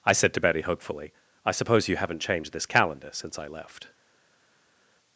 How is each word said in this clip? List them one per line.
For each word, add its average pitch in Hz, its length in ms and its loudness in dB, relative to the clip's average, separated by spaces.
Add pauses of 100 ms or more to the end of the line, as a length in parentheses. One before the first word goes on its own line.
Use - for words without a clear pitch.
I 101 80 6
said 98 200 4
to - 80 0
Betty 82 220 2
hopefully, 76 500 -6 (320)
"I 110 80 0
suppose 110 360 2
you 90 80 0
haven't 82 240 -4
changed 80 320 -4
this 78 140 -6
calendar 76 460 0
since - 260 -12
I 76 100 -10
left." - 420 -16 (1300)